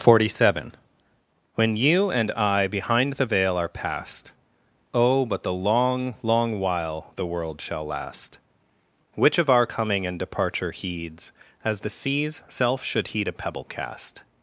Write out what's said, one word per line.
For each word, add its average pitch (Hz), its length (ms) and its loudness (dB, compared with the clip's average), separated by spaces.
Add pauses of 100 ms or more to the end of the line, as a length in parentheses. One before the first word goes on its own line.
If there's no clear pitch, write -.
Forty 110 320 6
seven. 82 400 2 (800)
When 113 220 2
You 165 340 2
and 110 220 0
I 101 340 2
behind 117 480 0
the 135 140 0
Veil 95 280 2
are 85 140 -2
past, - 600 -8 (640)
Oh, 127 320 4
but 101 160 -4
the 95 100 -2
long, 123 720 0
long 113 360 2
while 85 580 -2
the 92 80 -4
World 82 360 -4
shall 78 240 -6
last, 71 540 -10 (760)
Which 110 240 4
of 160 100 2
our 123 200 4
Coming 104 420 -2
and 90 100 -2
Departure 90 540 -2
heeds 82 600 -8 (320)
As 107 160 0
the 107 80 -4
Sea's 147 580 -4
self 127 380 0
should - 240 -2
heed 104 180 -2
a 87 60 -2
pebble 71 320 -6
cast. - 580 -10 (200)